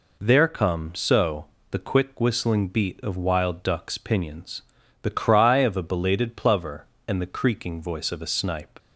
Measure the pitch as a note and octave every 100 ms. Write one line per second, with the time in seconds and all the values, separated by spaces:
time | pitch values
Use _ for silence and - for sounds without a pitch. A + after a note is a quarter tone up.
0 | _ _ G#2 C3+ D#3+ - G2 E2 D#2+ E2+
1 | - B2 E2+ D2+ - _ _ - - C3+
2 | C3+ - A#2+ - A#2 G#2+ F#2+ A2 F#2+ -
3 | G#2 F2+ F2+ F#2 F2+ F2 - E2+ - -
4 | - G#2 D#2+ D#2 - - _ _ _ _
5 | G#2 - - G#2+ A#2 C3 B2+ F#2+ E2+ F2+
6 | F#2 G2+ A#2 - A#2+ G2+ D#2+ D2 - _
7 | - F#2+ F2+ - B2+ A2 F2 E2 E2+ D#2+
8 | - E2 D#2+ - F#2+ D#2 - - _